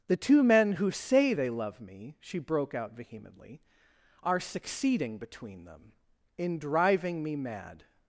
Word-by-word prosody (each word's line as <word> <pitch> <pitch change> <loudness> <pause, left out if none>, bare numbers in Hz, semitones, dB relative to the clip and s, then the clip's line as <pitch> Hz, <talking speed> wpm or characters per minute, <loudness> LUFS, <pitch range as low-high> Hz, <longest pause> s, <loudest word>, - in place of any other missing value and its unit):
"The 185 - +2
two 285 +6 +5
men 220 -4 +6
who 195 +1 -1
say 265 +2 +3
they 130 - -1
love 115 -1 -7
me," 105 +7 -17
she 180 - -9
broke 155 -4 -3
out 115 -2 -7
vehemently, 115 -2 -18 0.6
"are 180 +1 0
succeeding 180 - -3
between 100 -5 -15
them 85 +5 -23 0.4
in 175 -2 -4
driving 170 +2 +1
me 155 -1 -5
mad." 100 - -10
155 Hz, 150 wpm, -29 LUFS, 110-185 Hz, 0.6 s, men